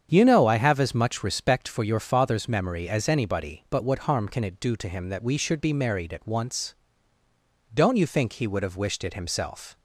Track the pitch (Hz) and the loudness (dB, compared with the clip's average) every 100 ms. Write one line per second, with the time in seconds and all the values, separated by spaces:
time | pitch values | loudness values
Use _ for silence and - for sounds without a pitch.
0 | _ 170 247 233 113 113 143 139 139 120 | _ 6 8 8 6 6 4 4 2 2
1 | 117 - 101 - - 127 - - 107 113 | 0 0 -4 -2 0 0 -2 -4 0 -2
2 | - 127 131 110 - 107 92 85 85 110 | 2 2 2 0 -2 -2 -2 -6 -2 -2
3 | 110 156 113 87 76 76 _ 139 123 131 | 0 0 0 -2 -4 -14 _ -2 0 -2
4 | - 135 104 127 101 90 127 113 98 92 | 0 0 0 -4 -4 -4 -4 -4 -6 -6
5 | 90 95 120 151 - 160 160 143 123 98 | -6 -4 -2 -2 -2 -2 0 0 0 -2
6 | 85 90 - 113 123 - - _ _ _ | -4 -10 -4 -4 -4 -6 -8 _ _ _
7 | _ _ _ _ _ _ _ 110 180 254 | _ _ _ _ _ _ _ 2 4 4
8 | 165 156 117 - 113 98 95 92 101 - | 2 0 -2 -2 -4 -2 -4 -2 -4 -4
9 | 92 90 87 - 80 - - - | -6 -6 -6 -6 -6 -10 -20 -20